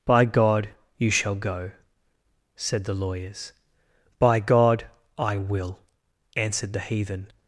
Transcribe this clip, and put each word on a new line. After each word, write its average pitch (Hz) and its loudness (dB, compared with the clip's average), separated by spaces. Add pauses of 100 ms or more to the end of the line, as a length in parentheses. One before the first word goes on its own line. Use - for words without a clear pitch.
"By 123 6
God, 107 2 (280)
you 113 0
shall 101 -2
go!" 95 -8 (840)
said 104 -6
the 104 -4
lawyers. 95 -8 (640)
"By 117 4
God, 117 4 (300)
I 107 -2
will!" 98 -4 (560)
answered 107 -4
the 117 -4
heathen. 98 -6 (160)